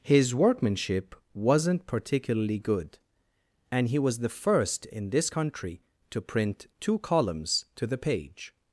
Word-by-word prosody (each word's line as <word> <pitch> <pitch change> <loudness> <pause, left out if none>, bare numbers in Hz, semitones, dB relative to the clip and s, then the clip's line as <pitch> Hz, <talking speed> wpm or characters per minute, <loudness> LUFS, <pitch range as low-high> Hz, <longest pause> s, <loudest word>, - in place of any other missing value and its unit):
His 135 -3 +5
workmanship 105 - +2 0.2
wasn't 155 - +3
particularly 115 -3 -1
good, 100 -6 -3 0.7
and 125 -1 +2
he 140 +5 +1
was 130 -4 +1
the 120 -1 -1
first 200 - +1
in 105 -3 -8
this 155 +10 +2
country 150 - -4 0.3
to - - -4
print 105 -3 -3
two 215 +1 +1
columns 85 - +1
to - - -4
the - - -3
page. 70 -2 -5
120 Hz, 140 wpm, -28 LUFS, 100-150 Hz, 0.7 s, His